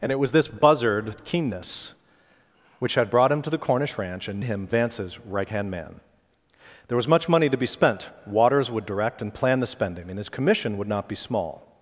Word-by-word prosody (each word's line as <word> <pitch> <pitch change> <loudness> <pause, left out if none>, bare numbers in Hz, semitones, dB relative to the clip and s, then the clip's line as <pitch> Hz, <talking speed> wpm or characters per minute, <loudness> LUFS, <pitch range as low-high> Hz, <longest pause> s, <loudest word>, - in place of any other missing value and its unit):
And - - -1
it 135 - 0
was 140 -2 +1
this 155 -1 +5
buzzard 120 -9 +3
keenness 120 - -4 0.9
which - - -1
had - - +2
brought 125 +3 +6
him 145 0 0
to 155 - -5
the 160 - 0
Cornish 130 0 0
ranch 90 -1 -6
and 100 +1 -6
him 100 -5 -4
Vance's 115 -4 -2
right 100 -1 -4
hand 100 -2 -4
man. 85 -4 -10 0.9
There 120 - -2
was 120 - +1
much 165 +3 +4
money 165 -3 +5
to 135 - +1
be 125 -1 -1
spent; - - +1 0.2
Waters 120 +5 +4
would 110 -3 -5
direct 105 +4 -3
and 105 -1 -6
plan 130 +2 +2
the 120 - 0
spending, 90 -5 -5
and 95 - -9
his 105 -1 -8
commission 130 - +1
would 100 +1 -6
not 105 -1 -3
be - - -7
small. - - -5
115 Hz, 210 wpm, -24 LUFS, 100-135 Hz, 0.9 s, brought